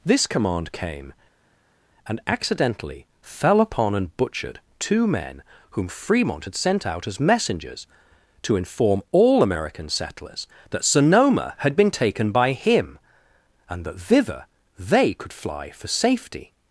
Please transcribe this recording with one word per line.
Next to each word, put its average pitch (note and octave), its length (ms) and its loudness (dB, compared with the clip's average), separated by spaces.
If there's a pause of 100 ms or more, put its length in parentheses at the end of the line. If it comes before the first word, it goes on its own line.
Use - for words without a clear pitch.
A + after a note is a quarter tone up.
This A#3+ 220 2
command F2+ 460 -2
came, C#2+ 420 -10 (960)
and - 180 -6
accidentally A#2 800 -4 (160)
fell G3+ 380 2
upon A2+ 340 0
and F#2+ 220 -4
butchered - 440 -6 (200)
two A3+ 260 2
men D2 360 -4 (300)
whom F#2 160 -4
Fremont D3 580 -2
had F#2+ 120 -10
sent F#3+ 300 -2
out F2 220 -4
as G2 120 -8
messengers B2 680 -2 (560)
to G#2+ 120 2
inform G2 460 0 (100)
all A#3+ 300 6
American D#2+ 480 -2
settlers - 560 -8 (240)
that - 140 -4
Sonoma D#3 760 4
had C#3 180 -2
been G3+ 140 6
taken A2 400 0
by B2 220 2
him, C3 480 0 (680)
and F2 160 -8
that D#2+ 140 -10
thither F#2 460 0 (320)
they B2+ 360 2
could - 200 -14
fly D2 380 -8
for - 160 -14
safety. - 640 -2 (180)